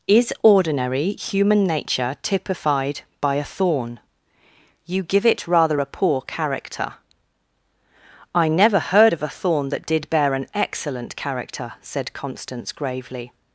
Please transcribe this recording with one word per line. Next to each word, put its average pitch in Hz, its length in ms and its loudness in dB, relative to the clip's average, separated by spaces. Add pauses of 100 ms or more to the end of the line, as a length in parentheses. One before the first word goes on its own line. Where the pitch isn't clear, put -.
"Is 226 340 4
'ordinary 160 720 4
human 202 520 2
nature' 147 580 -2
typified 147 760 -2 (180)
by 139 160 0
a 143 80 -2
thorn? 135 560 -2 (840)
You 185 180 -2
give 190 220 0
it - 220 2
rather 160 340 2
a 139 60 0
poor 147 360 0
character." - 720 -6 (1400)
"I 165 140 2
never 190 300 4
heard 208 360 4
of 165 100 -4
a 147 60 -4
Thorn 147 420 -2
that - 160 -6
did 160 240 -2
bear 143 240 2
an 135 180 -4
excellent 131 640 -6
character!" 127 640 -8
said - 320 -6
Constance 123 600 -10
gravely. 127 600 -8 (220)